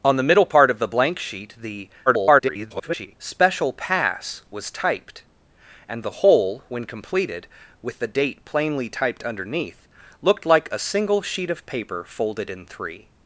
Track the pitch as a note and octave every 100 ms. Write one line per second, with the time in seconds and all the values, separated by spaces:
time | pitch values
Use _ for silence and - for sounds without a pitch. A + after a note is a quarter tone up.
0 | C#3 C3+ C3+ F#3+ F3+ D3+ C3+ G#2+ A2 A#2
1 | C3+ F3 - G2 G#2+ A2+ A2+ G#2 F#2+ -
2 | - A#2 G2 C#3+ C3 F2 G#2+ - - -
3 | F#2+ _ - - F#3 - C#3+ - - F#3
4 | A2+ F2+ - - _ G#2 - - F#3 G#2
5 | - - _ _ _ _ - - - A#2
6 | G#2 - G3 D3 F#2+ A#2+ _ A#2+ A#2 A2
7 | - F#3 E3 F2 - - - _ A#2+ -
8 | A#2 C3+ C#3 - - D3+ D#3 D3 A#2 -
9 | B2+ - A#2 G#2+ F#2+ D#3+ G#2 - _ _
10 | - _ E3 G3+ - D#3+ - G#2+ - G3+
11 | G#3 G#3 - - E2+ - - B2+ G2+ F2+
12 | E2+ - A2 G#2+ F#2+ F#2 E2+ - F2 F2+
13 | _ _